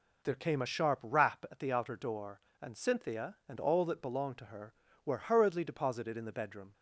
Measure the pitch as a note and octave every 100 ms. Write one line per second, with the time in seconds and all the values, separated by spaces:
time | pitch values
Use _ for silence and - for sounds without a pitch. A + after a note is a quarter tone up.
0 | _ _ - B2+ E3+ D3 B2 - D#3 C3
1 | A2+ D3 C#3 - - - C#3 B2 A#2 A2+
2 | B2+ G#2+ G2+ G2+ _ _ C#3 A2 - A#3+
3 | - A2 C3+ - - B2+ D3 F3 E3+ D#3+
4 | C3 B2+ C#3 C3 G#2+ G#2 G#2+ _ _ _
5 | - B2+ - A3+ G3+ F3 D#3 - C#3 A#2
6 | A2 A2+ A2 A2 G#2 G2+ G2 G2+